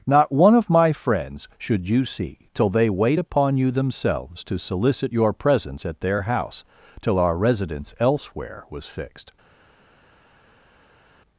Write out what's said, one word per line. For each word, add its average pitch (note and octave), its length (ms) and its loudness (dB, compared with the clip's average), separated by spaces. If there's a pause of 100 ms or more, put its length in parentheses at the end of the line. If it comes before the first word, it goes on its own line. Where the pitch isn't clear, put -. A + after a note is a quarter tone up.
Not D3 240 4
one F3 240 6
of A#3+ 140 2
my E3 240 4
friends D2 540 -4 (100)
should F#2 300 -2
you A#2+ 180 2
see - 500 -8
till A2 160 2
they A2+ 200 2
wait A2 300 2
upon C#3 400 0
you C3 140 0
themselves F#2 760 -4
to F#2+ 120 -4
solicit A#2+ 560 -2
your A2+ 220 2
presence G2+ 520 -2
at E2 160 -8
their G2 220 -2
house, G2 400 -6 (380)
till G#2 160 0
our F2 200 2
residence F#2 640 -2
elsewhere A2 720 -4
was - 180 -14
fixed. - 440 -14 (2000)